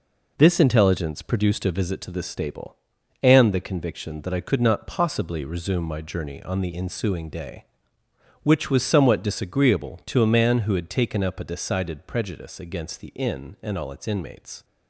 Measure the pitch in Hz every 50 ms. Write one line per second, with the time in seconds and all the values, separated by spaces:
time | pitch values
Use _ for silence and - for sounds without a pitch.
0 | _ _ _ _ _ _ _ - 147 175 - - 156 127 117 117 101 95 92 -
1 | 90 78 76 - - - - 104 107 104 101 - - 98 82 95 92 87 95 -
2 | - - 87 90 87 - - - 82 73 - - - - _ _ _ _ _ _
3 | _ _ _ _ - 127 131 131 120 107 92 92 - - 98 87 80 85 - -
4 | - - 78 78 76 92 90 90 - - 139 123 120 117 107 - - - - -
5 | 175 160 - - 92 80 85 78 71 71 85 87 82 98 92 87 85 80 78 78
6 | 78 78 - 85 78 71 69 67 - - 92 98 95 90 80 87 92 90 - -
7 | - 107 95 85 82 78 82 82 73 65 - - _ _ _ _ _ _ _ _
8 | _ _ _ _ _ _ _ _ _ 147 156 - - - 135 127 - - - 147
9 | 139 127 110 87 98 104 - - 104 90 - 139 143 131 101 82 76 67 - -
10 | _ - - 131 113 110 113 117 117 120 123 120 101 107 101 90 85 - - 127
11 | 123 - - 101 98 92 - - 87 80 85 - - - 107 95 92 82 78 73
12 | _ - - 123 107 98 82 - - - - - 87 85 90 87 80 80 - -
13 | - 78 _ - 135 120 78 65 67 67 - _ - 110 101 87 73 69 69 -
14 | - 113 104 98 80 64 52 - _ - - - _ _ _ _ _